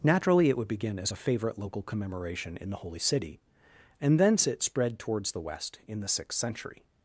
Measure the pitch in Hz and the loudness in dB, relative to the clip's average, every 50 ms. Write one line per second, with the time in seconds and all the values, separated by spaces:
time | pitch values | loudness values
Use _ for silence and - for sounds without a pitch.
0 | - 151 170 190 - 190 180 180 170 143 127 123 113 98 113 101 117 110 101 95 | 6 4 4 4 4 6 6 6 6 6 4 2 -2 -4 -4 -4 -2 -4 -4 -2
1 | 92 - 98 - - 135 123 110 110 113 - 101 101 101 - 104 98 - 110 107 | -4 -4 -6 -2 0 0 0 0 0 -4 -4 -6 -8 -6 -6 -8 -6 -4 -4 -4
2 | 101 95 92 92 90 85 87 - - - 85 85 - 95 98 - - 87 82 82 | -4 -4 -6 -6 -6 -6 -6 -6 -8 -10 -10 -8 -8 -8 -8 -8 -8 -10 -8 -4
3 | - - 147 139 85 78 76 - _ _ _ _ _ _ _ - - _ _ _ | -2 0 0 0 -2 -4 -12 -16 _ _ _ _ _ _ _ -20 -20 _ _ _
4 | 147 143 156 156 190 208 220 190 - 135 117 - - - _ 135 123 120 117 - | 4 4 6 8 8 6 6 4 2 0 0 -2 -4 -2 _ 0 0 0 0 -4
5 | - - 110 104 98 - - 92 80 78 76 78 - - - - _ - 110 107 | -4 -2 -2 -2 -2 -4 -6 -6 -6 -6 -8 -8 -10 -12 -12 -16 _ -8 -8 -6
6 | 101 98 - - - - - - - 120 113 - - - - - _ _ _ _ | -2 -2 -4 -4 -4 -6 -4 -4 -4 -4 -4 -6 -10 -12 -14 -14 _ _ _ _